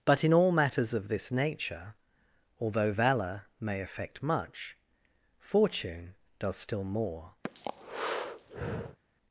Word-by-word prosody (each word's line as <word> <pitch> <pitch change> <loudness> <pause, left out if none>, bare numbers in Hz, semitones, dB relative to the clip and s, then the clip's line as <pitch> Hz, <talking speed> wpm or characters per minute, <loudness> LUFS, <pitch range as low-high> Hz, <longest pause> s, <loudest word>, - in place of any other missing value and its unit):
But 140 -1 +6
in 160 +1 +7
all 180 +2 +8
matters 140 -7 +4
of 105 -3 -2
this 105 +1 -2
nature, 125 - -2 0.7
although 110 -2 +1
valour 105 -3 +1
may 100 -3 -3
effect 95 - -9
much, - - -3 0.6
fortune 90 - +1 0.2
does - - -2
still 95 - -2
more. 95 -5 -4
110 Hz, 105 wpm, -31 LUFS, 95-140 Hz, 0.7 s, all